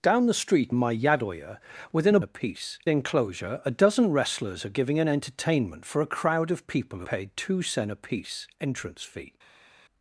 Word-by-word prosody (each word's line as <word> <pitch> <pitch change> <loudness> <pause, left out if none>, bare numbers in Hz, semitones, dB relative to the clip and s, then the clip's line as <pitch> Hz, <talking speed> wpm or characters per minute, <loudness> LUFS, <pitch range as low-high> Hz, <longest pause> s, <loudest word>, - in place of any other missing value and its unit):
Down 245 +1 +5
the 225 - +4
street 125 - +2
my 120 -1 +2
yadoya, 115 - 0 0.3
within 165 +6 +5
a 205 - +8
apiece 440 -3 -7
enclosure, 120 - 0
a 135 - -1
dozen 205 - +5
wrestlers 100 - -1
are - - -6
giving 135 +8 0
an 160 - +3
entertainment 145 - -1
for 150 - -1
a 155 - -1
crowd 165 +2 0
of 165 -2 -3
people 125 - -4
who 90 - -12
paid 95 +2 -6
two 185 -2 -2
sen 105 -8 -1
apiece 105 0 -7
entrance - - -6
fee. - - -12
145 Hz, 170 wpm, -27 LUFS, 115-165 Hz, 0.3 s, a